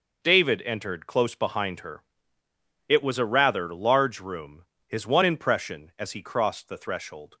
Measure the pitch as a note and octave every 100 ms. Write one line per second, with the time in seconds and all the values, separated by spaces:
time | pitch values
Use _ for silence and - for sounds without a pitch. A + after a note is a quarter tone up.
0 | _ _ E3 F#3 D3 G2+ - A2 G2+ E2+
1 | - B2+ A#2+ - G#2 G#2 G2+ E2+ E2 D2+
2 | _ _ _ _ _ _ _ _ - D3
3 | C#3 B2+ A2 B2+ C#3 G2 F2 E2+ A2 C3+
4 | C3+ G#2 F#2+ F2 D2 D2+ _ _ _ A2+
5 | G#2+ D3+ F#3 D#3 - G#2+ - E2 D#2+ -
6 | G#2 G#2+ - B2+ G#2 - - F#2+ - F2+
7 | - D#2 D2 -